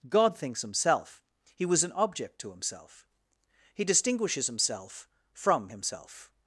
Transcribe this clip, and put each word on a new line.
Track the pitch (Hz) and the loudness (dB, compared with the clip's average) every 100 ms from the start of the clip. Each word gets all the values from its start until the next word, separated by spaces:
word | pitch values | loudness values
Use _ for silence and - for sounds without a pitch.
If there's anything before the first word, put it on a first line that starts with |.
| 131 | 2
God | 202 226 - | 4 4 2
thinks | 139 117 | -8 -6
himself, | 110 101 170 139 - - _ _ _ | -6 0 2 2 0 -20 _ _ _
he | _ | _
was | 180 170 | 2 2
an | 175 | 2
object | 180 214 170 104 - | 0 0 0 -10 -10
to | 104 | -14
himself; | 92 - 95 - - _ _ _ _ _ _ _ | -8 -8 -8 -18 -20 _ _ _ _ _ _ _
he | - | -4
distinguishes | 196 196 247 247 196 139 123 | 2 4 2 0 -2 -2 -2
himself | 113 - 104 95 - - _ _ | 0 -2 -2 -10 -18 -20 _ _
from | - 202 156 98 | -2 2 2 0
himself. | 107 - 92 - - - _ | -8 -8 -8 -16 -20 -20 _